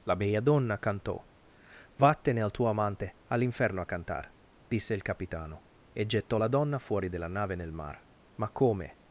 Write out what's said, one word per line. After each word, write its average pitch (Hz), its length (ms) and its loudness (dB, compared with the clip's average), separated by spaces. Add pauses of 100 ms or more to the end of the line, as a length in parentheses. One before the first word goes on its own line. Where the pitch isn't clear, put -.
La 92 100 2
bella 101 240 2
donna 127 400 4
cantò. 101 440 -4 (720)
"Vattene 139 440 4
al 104 80 2
tuo 117 200 0
amante 104 560 -2
All'inferno 120 560 0
a 82 40 -4
cantar!" 85 480 -6 (320)
Disse 113 300 -2
il 95 80 -6
Capitano, 80 640 -6 (260)
E 107 160 -2
gettò 110 320 0
la 104 100 2
donna 143 300 2
fuori 95 320 -2
Della 85 180 -4
nave 95 280 -2
nel 82 160 -8
mar. 76 340 -10 (280)
Ma 110 160 -4
come 101 480 -2 (120)